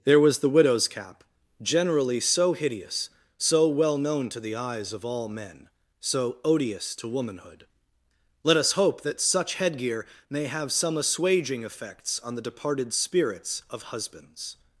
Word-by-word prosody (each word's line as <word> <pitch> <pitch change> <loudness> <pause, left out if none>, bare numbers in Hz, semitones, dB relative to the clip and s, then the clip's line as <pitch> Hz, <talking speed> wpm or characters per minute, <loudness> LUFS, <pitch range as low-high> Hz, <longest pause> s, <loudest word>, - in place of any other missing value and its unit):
There 145 +2 +8
was 145 -5 +6
the 145 - +2
widow's 140 -7 +6
cap, - - -14 0.4
generally 145 -3 +2
so 175 +8 +4
hideous, 140 - -4 0.3
so 160 0 +5
well 150 -1 +2
known 145 -3 -2
to 120 - -8
the 110 -1 -7
eyes 115 -4 -6
of 110 - -10
all 120 -2 -5
men, 105 -4 -13 0.3
so 125 -2 -1
odious 140 -10 0
to 115 - -9
womanhood. 115 -7 -8 0.8
Let 160 +1 +6
us - - +5
hope 195 +2 +2
that 145 - -4
such 180 -2 +3
headgear 125 - -2 0.2
may 145 +1 -4
have 145 -1 -5
some 165 -2 +2
assuaging 150 -3 +1
effects 110 - -6
on 120 0 -9
the 120 - -7
departed 130 0 -4
spirits 380 +5 0
of - - -11
husbands. - - -10
140 Hz, 155 wpm, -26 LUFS, 120-160 Hz, 0.8 s, There